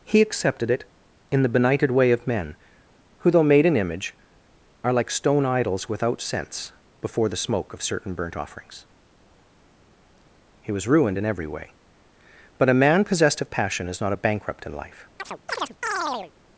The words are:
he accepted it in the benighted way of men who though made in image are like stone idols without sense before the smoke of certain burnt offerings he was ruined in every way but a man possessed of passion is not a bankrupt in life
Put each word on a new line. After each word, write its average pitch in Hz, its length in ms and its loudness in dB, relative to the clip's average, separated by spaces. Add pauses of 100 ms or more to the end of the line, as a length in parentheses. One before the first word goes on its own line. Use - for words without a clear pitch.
he - 180 4
accepted 151 500 0
it 127 140 -2 (460)
in 135 100 4
the 127 60 4
benighted 127 440 2
way 123 200 4
of 120 160 0
men 87 280 -4 (640)
who 180 120 2
though 165 140 6
made 147 220 6
in 165 100 2
image 92 380 -4 (720)
are 123 80 0
like 120 180 0
stone 143 360 0
idols 117 420 -2
without 117 340 -4
sense - 500 -8 (300)
before 110 260 -2
the 92 80 -4
smoke - 380 -4
of - 80 -14
certain 95 320 -6
burnt 85 220 -8
offerings - 500 -14 (1800)
he 110 100 -8
was 98 160 -4
ruined 120 300 2
in 101 80 -4
every 87 220 -4
way 78 220 -10 (880)
but 127 120 2
a 127 60 4
man 151 300 4
possessed 160 360 2
of 135 100 -6
passion 95 380 -4
is 92 120 -8
not 101 120 0
a 101 40 0
bankrupt 104 520 -4
in 78 80 -10
life - 340 -16 (1500)